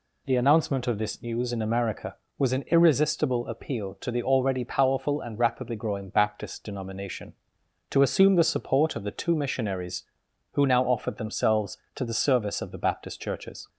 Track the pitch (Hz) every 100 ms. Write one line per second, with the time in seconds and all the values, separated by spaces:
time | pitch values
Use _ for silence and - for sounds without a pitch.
0 | _ _ - 127 127 160 - 135 123 104
1 | 107 - 120 117 123 117 110 117 117 107
2 | 107 - _ _ 135 131 - 170 170 123
3 | 147 - 139 123 123 113 - 123 101 -
4 | - 117 107 135 131 131 123 - 135 135
5 | - 143 117 107 120 - 120 110 110 101
6 | 98 107 104 - 104 - - 98 95 95
7 | 98 - 95 - _ _ _ _ _ 139
8 | 135 - 196 180 160 143 - 139 156 -
9 | 101 - - 160 139 - 107 95 90 -
10 | _ _ _ _ _ - 139 123 127 120
11 | - 113 107 - 117 110 101 - _ -
12 | 117 113 - 127 104 - 95 92 95 87
13 | - - 107 95 - 104 -